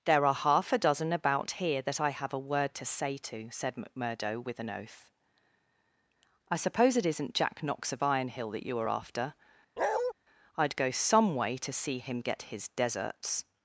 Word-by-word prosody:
"There 150 -3 +6
are 140 - +7
half 150 - +4
a 255 - +5
dozen 160 -2 +3
about 140 -4 +2
here 155 -9 -1
that 140 +3 -2
I 150 - +4
have 135 0 -6
a 135 0 -4
word 145 -1 +1
to 135 - -8
say 140 +2 -2
to," 115 -4 -9
said 130 +2 -4
McMurdo, 115 -2 -5
with 120 -2 -7
an 115 - -5
oath. - - -10 1.4
"I 175 - +2
suppose 235 +9 +4
it 240 - +3
isn't 150 -3 -1
Jack - - +1
Knox 145 -2 -2
of 135 - -6
Ironhill 130 -5 0
that 110 - -6
you 125 -3 -2
are 115 - 0
after. 120 +3 -3 1.3
I'd 150 -3 +2
go 130 -1 +2
some 220 - +5
way 120 0 0
to 140 +1 -5
see 135 0 -2
him 125 -1 -5
get - - -5
his 105 -2 -7
deserts." 120 -2 -2
135 Hz, 185 wpm, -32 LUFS, 120-150 Hz, 1.4 s, are